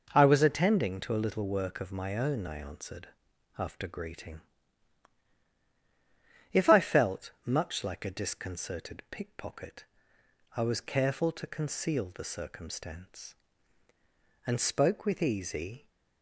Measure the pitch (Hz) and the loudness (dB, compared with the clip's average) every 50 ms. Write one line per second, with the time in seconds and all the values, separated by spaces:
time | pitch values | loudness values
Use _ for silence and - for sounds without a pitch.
0 | _ - - 143 143 139 147 135 151 147 - - 165 202 220 185 123 92 95 95 | _ 4 8 8 10 10 10 8 6 4 4 4 4 4 4 4 2 0 -2 -4
1 | - - 113 110 110 107 - 110 104 98 98 98 95 92 - - 95 92 98 95 | -2 -2 0 0 0 0 -2 -2 -2 -2 0 -2 -2 -2 -4 -8 -8 -6 -4 -4
2 | 92 98 101 110 127 147 143 117 92 80 78 76 73 71 76 - - - 82 85 | -4 -2 -2 -2 0 0 -2 -2 -4 -6 -6 -8 -8 -10 -12 -12 -12 -14 -14 -14
3 | 85 - _ _ _ _ _ _ _ _ _ - 98 82 - _ - 87 - - | -14 -18 _ _ _ _ _ _ _ _ _ -6 -6 -6 -6 _ -12 -10 -8 -8
4 | 82 82 82 - - 82 80 80 - _ _ _ _ _ _ _ _ _ _ _ | -8 -8 -10 -12 -12 -14 -14 -14 -16 _ _ _ _ _ _ _ _ _ _ _
5 | _ _ _ _ _ _ _ _ _ _ _ _ _ _ _ _ _ _ _ _ | _ _ _ _ _ _ _ _ _ _ _ _ _ _ _ _ _ _ _ _
6 | _ _ _ _ _ _ _ - _ _ - 185 185 - 262 196 - - - 151 | _ _ _ _ _ _ _ -20 _ _ 2 4 8 8 8 6 6 4 4 4
7 | 120 98 95 - - - _ _ _ 120 127 147 175 - - - - 98 92 - | 4 4 0 -8 -12 -18 _ _ _ 0 0 0 0 -2 -6 -6 -4 -4 -6 -4
8 | - 98 92 - 104 - - _ - 92 87 - - - 92 82 - - 85 - | -6 -8 -6 -4 -6 -6 -6 _ -8 -10 -8 -8 -8 -8 -8 -8 -8 -10 -14 -14
9 | _ _ - - 196 _ _ - - 90 - - - - - - - _ _ _ | _ _ -10 -10 -10 _ _ -12 -12 -10 -10 -10 -14 -14 -14 -20 -20 _ _ _
10 | _ _ _ _ _ _ _ _ _ _ - 123 117 117 117 - - - - 135 | _ _ _ _ _ _ _ _ _ _ -4 -2 0 0 0 -2 -6 -2 0 2
11 | 131 135 131 - 170 165 - - - - - - 151 139 - - - 165 156 131 | 2 2 0 0 -2 -2 -2 -4 -12 -10 -6 -6 -4 -4 -4 -6 -4 -2 -2 -2
12 | 98 90 90 - 92 - - - 82 73 - - 90 78 - - - 85 82 85 | -2 -4 -8 -10 -10 -10 -8 -8 -8 -10 -10 -12 -12 -12 -10 -10 -10 -10 -12 -12
13 | 92 _ - - - - - _ _ _ _ _ _ _ _ _ _ _ _ _ | -14 _ -20 -20 -20 -20 -20 _ _ _ _ _ _ _ _ _ _ _ _ _
14 | _ _ _ _ _ _ _ _ _ - 120 120 - - - - 139 165 208 - | _ _ _ _ _ _ _ _ _ -2 -2 0 -2 -2 2 4 4 4 2 0
15 | - 208 190 - 180 139 107 98 90 - - 78 80 95 117 131 _ _ _ _ | -2 -2 0 0 0 0 0 -2 -4 -6 -6 -6 -6 -6 -10 -14 _ _ _ _
16 | _ _ _ _ | _ _ _ _